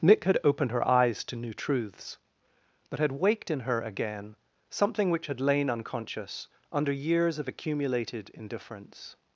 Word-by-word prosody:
Nick 200 +7 +8
had 190 +1 +4
opened 140 -4 +3
her 120 0 0
eyes 125 -3 +5
to - - -6
new 115 -1 -6
truths, 115 -6 -3 0.7
but - - -6
had 150 -2 +3
waked 195 +7 +1
in 145 -4 -1
her 120 -1 0
again 105 -1 -5 0.3
something 205 -2 +2
which 165 0 -1
had 140 -4 -4
lain 140 +1 +3
unconscious 115 -2 -5 0.2
under 145 -1 +1
years 165 +3 +1
of 150 -3 -5
accumulated 130 -7 -3
indifference. 105 -1 -12
135 Hz, 155 wpm, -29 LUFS, 115-155 Hz, 0.7 s, Nick